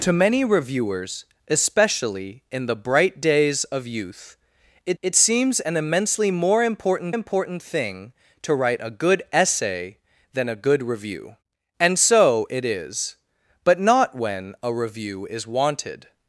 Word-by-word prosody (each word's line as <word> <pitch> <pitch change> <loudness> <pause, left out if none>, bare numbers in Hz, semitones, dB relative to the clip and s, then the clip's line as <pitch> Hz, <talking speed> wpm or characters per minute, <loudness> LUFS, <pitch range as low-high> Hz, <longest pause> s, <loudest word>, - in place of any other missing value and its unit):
To 180 - +2
many 200 +10 +3
reviewers 125 - -2 0.2
especially 145 - +1
in 130 -1 -6
the 120 -1 -2
bright 135 - +1
days 145 -3 +2
of 135 -2 -7
youth 110 -5 -11 0.5
it 180 -1 -4
it 185 -1 -3
seems 240 +2 +5
an 160 +1 -4
immensely 190 +7 +1
more 190 +5 +2
important 190 -4 -2
important 190 -5 -4
thing 100 +3 -6 0.3
to 155 - 0
write 125 -3 0
a 115 - -8
good 170 - +1
essay 95 - +1 0.4
than 130 -2 -2
a 115 - -6
good 140 +6 +1
review. 110 -5 -8 0.4
And 175 +2 +4
so 175 - +6
it 130 0 -4
is, 115 - -5 0.5
but 180 +1 +4
not 235 - +4
when 100 -5 -6
a 120 -1 -3
review 110 -4 -7
is 115 0 -8
wanted. 135 +4 -3
140 Hz, 145 wpm, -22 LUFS, 115-185 Hz, 0.5 s, so